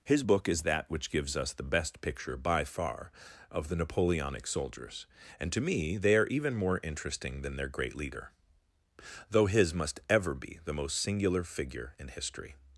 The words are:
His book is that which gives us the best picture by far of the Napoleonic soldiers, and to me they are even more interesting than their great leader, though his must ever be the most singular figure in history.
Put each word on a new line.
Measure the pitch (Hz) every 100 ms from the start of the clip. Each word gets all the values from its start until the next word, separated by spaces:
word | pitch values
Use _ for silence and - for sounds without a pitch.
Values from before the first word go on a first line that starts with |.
His | - 147
book | 117 98 -
is | 82
that | 80 78 -
which | 80 -
gives | 78 71 71
us | 67
the | -
best | 67 85 80 -
picture | 80 73 - 64
by | 67 80
far | 73 - 80 60 - - - - -
of | 87 76
the |
Napoleonic | 85 80 - 87 85 69 67 -
soldiers, | - 67 62 60 - - - - -
and | 90
to | 110
me | 110 90 78 101
they | 101
are | 107 -
even | 135 147
more | 117 92 92
interesting | 82 73 73 - 67 67
than | 69 67
their | 67
great | 67 64
leader, | 71 71 - - _ _ _ _ _ _ - - - -
though | 107 101
his | 107 87
must | 85 76 - -
ever | 110 85
be | 67 - -
the | -
most | 73 69 -
singular | - 101 98 90
figure | 87 - 67 67 60 -
in | -
history. | - - - 80 - -